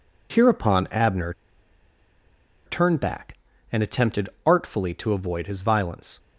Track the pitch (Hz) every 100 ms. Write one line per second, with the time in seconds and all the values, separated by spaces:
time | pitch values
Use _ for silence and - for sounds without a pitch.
0 | _ _ _ 220 240 233 110 95 82 110
1 | 113 92 85 - _ _ _ _ _ _
2 | _ _ _ _ _ _ _ - 175 160
3 | 95 - - - _ _ _ 110 107 -
4 | 117 110 98 _ - 175 - 107 92 85
5 | 113 101 92 85 85 98 98 107 90 -
6 | - - _